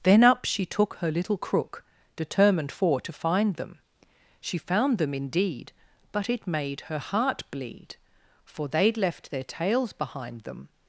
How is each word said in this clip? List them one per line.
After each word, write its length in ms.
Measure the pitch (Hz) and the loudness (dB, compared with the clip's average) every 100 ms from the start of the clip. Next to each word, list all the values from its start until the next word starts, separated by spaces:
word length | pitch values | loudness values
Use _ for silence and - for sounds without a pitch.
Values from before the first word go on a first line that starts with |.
Then 200 | 185 208 | 8 8
up 220 | 240 247 | 8 4
she 200 | - - | -2 -4
took 300 | 180 - 214 | -2 0 0
her 160 | - 170 | 0 -2
little 260 | 156 175 202 | -2 -2 -4
crook, 460 | - 180 - - _ _ _ - | 0 0 0 -10 _ _ _ -10
Determined 540 | 160 - 202 180 143 | -4 4 6 4 -2
for 300 | - 180 131 | 0 2 2
to 120 | - | -2
find 420 | - 165 185 214 160 | -4 0 2 0 -2
them; 240 | 107 - _ _ _ _ _ _ | -10 -12 _ _ _ _ _ _
She 160 | - 175 | -6 -6
found 400 | - 185 277 208 | -2 0 2 2
them 160 | 147 | 0
indeed, 580 | 139 135 151 202 123 - _ _ _ _ | -2 -2 0 0 -2 -12 _ _ _ _
but 160 | 208 196 | -4 -2
it 180 | 240 - | -2 -2
made 360 | 160 143 139 | -2 -4 -8
her 180 | - 151 | -6 -8
heart 440 | - 202 269 - - | -2 -2 0 -4 -8
bleed, 460 | 139 123 - - - _ _ _ _ | -8 -8 -12 -18 -20 _ _ _ _
For 240 | - - 143 | -16 -8 -2
they'd 300 | 156 208 226 | 2 2 2
left 320 | 185 - - | -2 -4 -8
their 140 | 135 | -8
tails 500 | 131 - 175 240 247 | -8 -4 0 0 -2
behind 480 | - 139 143 120 117 | -6 -8 -6 -10 -10
them! 280 | 127 127 139 _ | -12 -14 -16 _